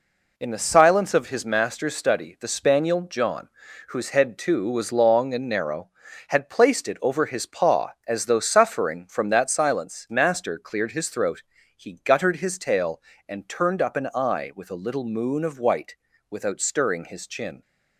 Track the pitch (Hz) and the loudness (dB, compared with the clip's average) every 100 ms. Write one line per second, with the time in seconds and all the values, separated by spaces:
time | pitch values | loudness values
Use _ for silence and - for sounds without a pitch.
0 | _ _ _ _ 127 110 - 165 160 196 | _ _ _ _ -8 -6 4 8 8 6
1 | 185 - - 123 110 110 117 - 151 - | 2 0 0 -8 -2 0 0 -2 -6 -2
2 | 135 101 82 - 117 - 143 139 160 175 | 0 0 -2 -12 -8 0 2 2 2 -2
3 | 180 120 113 82 - _ - - - 131 | -4 -2 -2 -2 -12 _ -20 -20 -10 -8
4 | 113 139 127 98 - 151 98 120 104 120 | 0 2 0 -2 -2 0 0 -2 -2 4
5 | 113 113 135 123 131 104 78 78 90 _ | 6 6 2 -4 -2 -2 -2 -6 -10 _
6 | - - - 143 139 - 269 247 - 95 | -20 -20 -2 -2 0 4 4 4 -6 -2
7 | 123 139 143 123 - - 170 92 55 - | -2 0 -2 -4 -10 0 2 2 -2 -12
8 | - 113 117 113 - 214 220 - 87 85 | -6 -4 0 0 4 4 4 0 -4 -4
9 | 90 - 104 110 131 - 151 107 82 - | -8 -4 2 2 2 0 0 0 -4 -16
10 | - 120 160 180 - 82 - 104 113 131 | -6 0 0 0 -6 -10 -6 -4 -4 -4
11 | 160 120 92 80 _ _ _ _ 107 85 | -8 -2 -2 -4 _ _ _ _ -18 -10
12 | - 139 180 160 185 185 - 101 85 80 | 2 4 4 0 -6 -6 0 0 0 -4
13 | _ _ - 101 - - 175 185 127 143 | _ _ -12 -12 -12 -2 -2 0 -2 -2
14 | 135 127 131 87 69 95 87 92 101 135 | -4 -2 0 -2 -4 -12 -12 -8 -6 -6
15 | 120 110 123 147 160 135 120 85 - - | -4 -4 -4 -4 -6 0 0 0 -4 -20
16 | _ _ _ 104 104 95 - - 127 85 | _ _ _ -6 -6 -4 -4 0 -2 -2
17 | 82 90 - - 104 71 _ _ _ | -6 -16 -14 -10 -10 -12 _ _ _